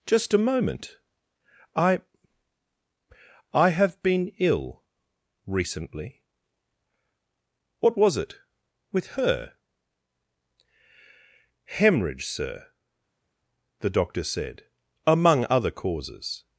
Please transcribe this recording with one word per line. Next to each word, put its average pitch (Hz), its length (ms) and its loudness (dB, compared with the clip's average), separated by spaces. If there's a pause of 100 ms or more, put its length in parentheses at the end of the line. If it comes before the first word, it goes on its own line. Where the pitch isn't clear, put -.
Just - 280 0
a 208 40 4
moment 220 600 -2 (760)
I... 180 260 2 (1500)
I 160 160 4
have 180 320 0
been 185 380 0
ill, 82 420 0 (640)
recently. 85 760 -6 (1600)
What 226 180 2
was 196 200 4
it, - 180 -6 (560)
with 185 240 -2
her?'' 85 380 -2 (2000)
Hemorrhage, 98 600 0
sir, 64 420 -8 (1120)
the 104 100 -2
doctor 90 340 -2
said, 67 400 -8 (420)
among 160 440 4
other 117 220 2
causes. 71 720 -8 (140)